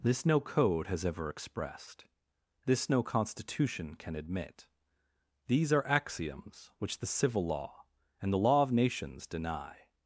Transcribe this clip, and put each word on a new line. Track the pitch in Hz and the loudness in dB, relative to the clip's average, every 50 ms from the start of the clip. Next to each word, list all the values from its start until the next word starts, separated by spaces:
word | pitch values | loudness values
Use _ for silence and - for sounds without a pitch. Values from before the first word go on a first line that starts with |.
| - | 2
This | 123 127 - - | 2 0 2 2
no | 160 156 147 | 2 2 2
code | - - - 151 135 104 85 80 78 | 0 2 2 4 4 4 4 2 0
has | - 95 80 87 | -2 -4 0 0
ever | 90 80 85 80 | -2 -2 -2 -6
expressed; | 76 - - - - _ - 76 - - - - - - - - _ _ _ _ _ _ _ _ _ _ _ _ | -6 -6 -10 -14 -10 _ -6 -6 -6 -8 -14 -18 -20 -20 -20 -20 _ _ _ _ _ _ _ _ _ _ _ _
this | 127 127 123 - - | 0 0 0 2 2
no | 139 127 | 2 2
constitution | 113 - - 113 110 - - - - - - - 151 123 - - 82 76 80 | 2 2 0 0 0 0 -6 -12 -12 -8 -2 0 0 0 0 -6 -8 -10 -10
can | - - 82 80 | -12 -10 -8 -6
admit! | 78 78 80 92 92 78 - - - - _ _ _ _ _ _ _ _ _ _ _ _ _ _ _ _ - | -6 -4 -4 -4 -4 -4 -6 -12 -20 -20 _ _ _ _ _ _ _ _ _ _ _ _ _ _ _ _ 0
These | 120 151 160 139 | 2 2 4 4
are | 151 147 - | 2 2 2
axioms | - 143 147 - - - - 85 73 69 71 - - - - - - _ _ | 2 0 0 0 -2 -6 -6 -6 -6 -6 -8 -14 -16 -20 -20 -20 -20 _ _
which | 107 101 - - | -6 -6 -4 -6
the | - | -6
civil | - - - - 131 117 104 87 | -6 0 0 0 2 2 0 0
law | 82 78 71 69 - - - - _ _ _ _ _ _ _ | 0 -2 -4 -4 -10 -12 -18 -20 _ _ _ _ _ _ _
and | - 98 | -2 0
the | 98 | 2
law | 95 101 120 139 147 | 4 4 6 6 6
of | 143 131 | 4 4
nations | 123 120 123 123 - - - 69 65 69 - | 4 2 2 2 0 -4 -8 -10 -10 -14 -12
deny!..... | _ - 82 82 82 80 76 71 73 - - - _ _ _ _ | _ -6 -4 -4 -4 -4 -6 -8 -12 -16 -20 -20 _ _ _ _